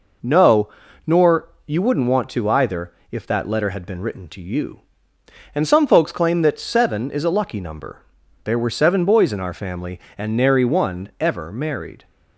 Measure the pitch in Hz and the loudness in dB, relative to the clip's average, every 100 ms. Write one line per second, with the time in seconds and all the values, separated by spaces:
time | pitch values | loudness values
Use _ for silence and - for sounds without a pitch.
0 | _ _ 123 160 165 107 104 - - - | _ _ 0 6 6 6 2 -8 -20 -12
1 | - 170 175 165 - _ - 151 214 202 | 0 4 4 2 -2 _ -6 -2 0 0
2 | 123 127 113 123 104 127 127 90 87 _ | 2 0 0 -2 0 2 2 -2 -8 _
3 | _ 117 - 104 90 110 104 92 90 90 | _ -12 -4 -4 -2 -2 -2 -6 -10 -8
4 | 104 - 87 - 87 131 - - _ _ | -8 -8 -16 -14 -6 -6 -6 -12 _ _
5 | _ _ _ - - 147 151 302 294 190 | _ _ _ -20 -10 -4 2 2 6 4
6 | 156 - 170 175 156 - - 233 226 104 | 4 0 0 2 2 0 -4 0 0 -2
7 | 127 147 165 190 202 104 85 78 60 - | -4 -4 -2 -2 -4 -8 -8 -10 -14 -16
8 | _ _ _ _ - 117 117 - 160 190 | _ _ _ _ -4 -2 -2 2 2 2
9 | 175 220 165 101 92 87 95 90 90 90 | 2 2 2 0 -6 -6 -8 -6 -8 -10
10 | - - 107 113 131 131 123 170 117 90 | -16 -10 -4 0 2 4 2 0 -2 -4
11 | 98 _ 165 104 80 107 156 117 80 - | -12 _ -4 -4 -10 -8 -6 -6 -10 -16
12 | _ _ _ | _ _ _